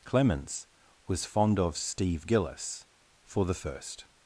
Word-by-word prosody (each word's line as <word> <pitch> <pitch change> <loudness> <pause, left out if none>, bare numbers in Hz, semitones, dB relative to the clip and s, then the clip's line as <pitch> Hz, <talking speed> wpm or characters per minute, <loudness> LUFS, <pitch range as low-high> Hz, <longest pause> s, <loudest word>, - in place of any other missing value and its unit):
Clemens 125 - +2 0.4
was 90 -2 0
fond 105 +1 +4
of 85 -4 +1
Steve 85 -5 -1
Gillis 110 -6 0 0.4
for 100 - 0
the 95 - +1
first. - - -8
95 Hz, 125 wpm, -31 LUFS, 85-105 Hz, 0.4 s, fond